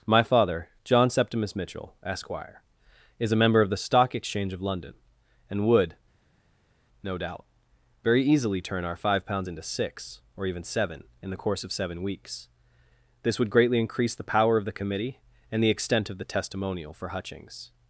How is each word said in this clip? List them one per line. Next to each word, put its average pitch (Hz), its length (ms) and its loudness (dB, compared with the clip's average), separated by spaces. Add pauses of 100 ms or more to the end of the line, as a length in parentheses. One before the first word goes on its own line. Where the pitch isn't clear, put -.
My 110 160 6
father, 87 460 2 (140)
John 123 280 4
Septimus 113 440 -2
Mitchell, - 380 -8 (100)
Esquire, - 600 -10 (560)
is 110 120 -2
a 110 40 4
member 113 260 6
of 101 80 4
the 98 80 -2
Stock 127 380 2
Exchange 101 360 -6
of 90 100 -8
London, 95 340 -6 (520)
and 101 200 -2
would, 104 260 4 (1120)
no 95 120 -4
doubt, 85 280 -8 (580)
very 120 180 6
easily 127 400 2
turn 90 220 -4
our 87 140 -4
five 101 280 0
pounds 95 240 -4
into 82 140 -8
six, - 600 -8 (180)
or 98 80 -2
even 90 160 -4
seven, 87 420 -4 (160)
in 98 80 -10
the 95 80 -6
course 101 280 -4
of 92 80 -10
seven 87 300 -4
weeks. - 460 -8 (760)
This 117 140 0
would 113 120 0
greatly 120 280 6
increase 117 360 -2
the - 80 -14
power 113 340 4
of 104 80 0
the 101 80 -6
committee 101 480 -6 (300)
and 113 120 0
the 113 60 4
extent 110 400 0
of 95 80 -10
the 92 80 -8
testimonial 95 680 -6
for 92 140 -10
Hutchings. - 640 -12 (160)